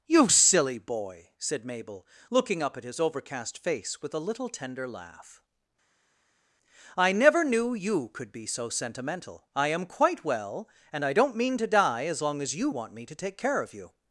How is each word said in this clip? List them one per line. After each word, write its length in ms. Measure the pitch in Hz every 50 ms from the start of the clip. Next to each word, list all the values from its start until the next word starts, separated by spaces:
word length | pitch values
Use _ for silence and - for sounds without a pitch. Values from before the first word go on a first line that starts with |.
| _
'You 220 | - 320 330 269 175
silly 500 | - - - - 190 175 143 131 127 110
boy!' 500 | - - 120 110 101 95 92 85 85 _ _
said 280 | _ - - 151 120 107
Mabel, 420 | 127 123 117 110 110 104 92 _ _ _ - - _
looking 340 | 233 254 247 - 202 170 147
up 140 | 135 -
at 60 | 131 113
his 160 | 123 117 -
overcast 600 | 165 160 - 139 - - 143 127 113 - - -
face 420 | - 180 160 113 - - - -
with 120 | - 147 -
a 60 | 160
little 300 | 156 196 226 - 262 233
tender 380 | - - 139 127 127 131 131
laugh. 560 | 127 113 95 87 85 85 82 - - - _ _ _ _ _ _ _ _ _ _ _ _ _ _ _ _ _ _ _ _ _ _ _ _ _ _ _ _ - - - -
'I 160 | 190 180 185
never 320 | 190 208 262 302 294 339 330
knew 300 | 277 233 226 233 240 247
you 340 | 214 175 208 220 160 123
could 240 | 107 - - 127 101
be 140 | - 117 110
so 240 | - - - 120 113
sentimental. 800 | - - 139 120 110 131 123 143 175 180 - - 85 85 _ _ _
I 140 | - 143
am 180 | 151 156 170 180
quite 380 | 175 - - 285 339 349 - -
well, 460 | 156 127 110 104 98 117 170 220 _ _ _ _ _
and 120 | - 147 143
I 80 | 139 -
don't 220 | 196 269 285 220
mean 220 | 220 240 254 262
to 100 | 240 226
die 380 | 196 214 208 190 147 120 117 135
as 160 | 170 160 127
long 200 | 151 147 147 143
as 140 | 143 131 135
you 140 | 165 247
want 260 | - 160 123 110 101
me 120 | 98 117 120
to 80 | - 156
take 220 | - 180 196 190 -
care 240 | - 269 285 196
of 100 | 120 -
you!' 200 | - 101 90 85 _ _ _ _